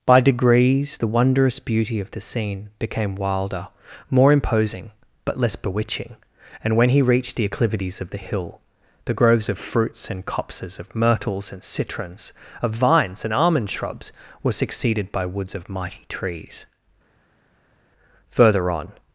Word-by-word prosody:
By 125 0 +9
degrees 130 +2 +4
the 115 - -1
wondrous 130 +3 +3
beauty 110 -2 -1
of 100 +1 -8
the - - -9
scene 105 -3 -1
became 110 -3 -3
wilder, 95 -2 -3 0.4
more 130 +2 +6
imposing, 110 -6 +1 0.3
but - - -3
less 120 -4 +4
bewitching, 105 +2 -4 0.5
and 110 0 +1
when 120 +2 +5
he 140 +2 +5
reached 125 0 +2
the 110 -4 0
acclivities 100 -2 -2
of 95 - -8
the 100 -1 -8
hill, 95 -4 -6 0.5
the - - -1
groves 115 -2 +4
of 100 -1 -2
fruits 115 0 0
and 95 -3 -7
copses 90 +1 -5
of 85 +6 -14
myrtles 110 -4 0
and 95 - -12
citrons, 90 +1 -1 0.3
of 115 -2 -1
vines 125 - +3
and 110 - -3
almond 150 - +2
shrubs, - - -4 0.3
were - - 0
succeeded 105 -4 +2
by 95 -2 -2
woods 95 +1 -5
of 90 -1 -9
mighty 95 -2 -8
trees. 85 -4 -6 1.6
Further 100 -6 +5
on 80 -3 -5
110 Hz, 150 wpm, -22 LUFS, 95-120 Hz, 1.6 s, By